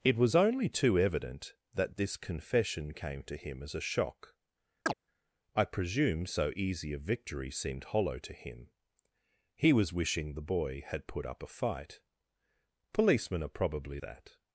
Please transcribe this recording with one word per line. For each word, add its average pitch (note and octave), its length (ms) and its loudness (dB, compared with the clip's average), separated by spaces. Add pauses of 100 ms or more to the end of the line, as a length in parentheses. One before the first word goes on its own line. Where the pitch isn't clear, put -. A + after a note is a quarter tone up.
It B2+ 140 6
was A#2 160 6
only G#3+ 340 4
too A2+ 300 4
evident C#2 560 0 (220)
that - 220 0
this G2+ 200 -2
confession D#2+ 760 -2
came C#2 300 -8
to - 140 -10
him C2+ 240 -8
as C#2+ 140 -10
a - 120 -4
shock. - 480 -4 (1200)
I A2 80 4
presume F#2 640 0
so D2+ 300 0
easy F#2 340 -2
a C#2+ 80 -4
victory C#2+ 500 -6
seemed C2+ 360 -6
hollow F2 340 0
to - 160 -12
him; A#1+ 380 -14 (840)
he D#3+ 160 6
was G2+ 220 6
wishing D#2+ 400 -2
the D2+ 180 -8
boy C#2 300 0
had - 260 -8
put - 200 -6
up B1+ 160 -8
a - 40 -10
fight. E2 540 -6 (920)
Policemen C3+ 520 2
are C#2 100 -6
probably C#2+ 480 -2
that. - 380 -14 (160)